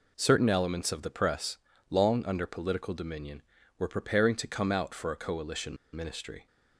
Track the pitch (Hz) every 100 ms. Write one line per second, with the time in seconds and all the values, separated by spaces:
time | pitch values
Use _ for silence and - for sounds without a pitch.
0 | _ - - 131 120 92 90 87 - 87
1 | 78 - 87 73 - - _ _ _ 92
2 | 101 117 98 92 87 - 87 92 - 82
3 | 82 78 71 73 _ _ _ _ 90 101
4 | - 104 113 113 - - 98 98 82 -
5 | 82 76 - 82 78 80 - - _ 80
6 | 82 - - - _ _ _